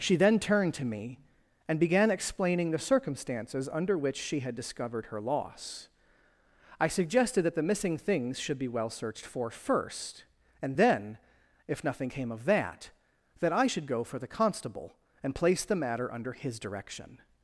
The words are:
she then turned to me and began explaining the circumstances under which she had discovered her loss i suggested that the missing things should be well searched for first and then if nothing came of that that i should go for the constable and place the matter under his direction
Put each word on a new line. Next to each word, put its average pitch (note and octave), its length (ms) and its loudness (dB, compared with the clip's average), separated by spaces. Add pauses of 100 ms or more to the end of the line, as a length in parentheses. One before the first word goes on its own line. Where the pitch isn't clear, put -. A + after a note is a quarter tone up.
she F#3+ 140 4
then G3+ 240 6
turned G3 340 2
to C#3 120 -4
me A2+ 340 -6 (480)
and D#3 120 0
began F3+ 300 6
explaining F3+ 640 0
the D#3+ 80 0
circumstances C3+ 920 0
under F#3 260 0
which C#3 200 0
she - 220 -4
had B2 160 -4
discovered A#2 500 -6
her G#2+ 160 -6
loss - 680 -4 (920)
i D#3+ 60 4
suggested G3 560 2
that E3 120 2
the D#3 80 2
missing F3+ 340 0
things C3+ 400 0
should D3 200 -4
be B2+ 100 -2
well A#2 220 -2
searched - 360 -8
for A#2+ 260 -4
first - 760 -4 (360)
and C3+ 160 -2
then A2+ 420 4 (500)
if D3+ 160 -4
nothing C3+ 240 -2
came B2 240 -4
of A2+ 160 -6
that C#3+ 440 0 (500)
that E3+ 120 2
i A#3 140 4
should F#3 240 0
go A#2+ 160 0
for B2+ 160 -8
the C3 80 -8
constable A#2+ 680 -2 (300)
and C3+ 100 -2
place F3 300 2
the G3+ 140 0
matter B2 340 -2
under A#2+ 220 -8
his A#2+ 260 -6
direction G2 600 -10 (240)